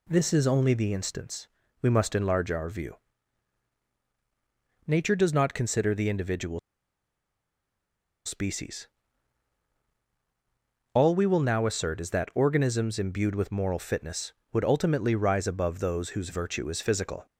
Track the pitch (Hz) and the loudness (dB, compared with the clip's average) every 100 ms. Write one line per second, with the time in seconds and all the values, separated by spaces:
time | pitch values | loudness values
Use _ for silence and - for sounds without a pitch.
0 | - 170 160 160 131 135 131 117 104 98 | 2 0 2 2 4 4 4 2 0 -2
1 | - - 85 - - _ _ _ 123 113 | -6 -8 -12 -14 -16 _ _ _ 2 4
2 | 107 104 98 92 87 82 82 104 67 - | 2 0 2 0 0 -4 -4 -8 -10 -12
3 | _ _ _ _ _ _ _ _ _ _ | _ _ _ _ _ _ _ _ _ _
4 | _ _ _ _ _ _ _ _ - 156 | _ _ _ _ _ _ _ _ -2 0
5 | 170 196 185 147 139 - 117 - 104 104 | 2 2 4 4 0 0 -2 0 0 0
6 | 104 101 90 90 90 82 _ _ _ _ | 0 0 -2 -4 -4 -8 _ _ _ _
7 | _ _ _ _ _ _ _ _ _ _ | _ _ _ _ _ _ _ _ _ _
8 | _ _ - - 98 - - - - _ | _ _ -16 -6 -6 -6 -10 -14 -18 _
9 | _ _ _ _ _ _ _ _ _ _ | _ _ _ _ _ _ _ _ _ _
10 | _ _ _ _ _ _ _ _ _ - | _ _ _ _ _ _ _ _ _ 4
11 | 165 175 202 180 131 113 110 - 85 80 | 4 4 4 4 2 2 0 0 -4 -4
12 | 85 92 - - 139 151 131 117 113 107 | -2 -2 -2 2 2 4 2 0 -2 -2
13 | 95 98 104 98 95 101 95 87 - - | -4 0 0 0 -2 -2 -2 -2 -2 -4
14 | 80 - - _ _ 113 98 143 170 143 | -4 -10 -10 _ _ -2 2 2 2 0
15 | 113 110 101 98 95 92 87 90 95 87 | 0 2 2 2 0 -2 -2 0 -2 -2
16 | 87 107 90 90 85 - 64 82 - 98 | -4 -6 -6 -6 -6 -6 -6 -4 -2 -2
17 | 92 - - | -2 -8 -12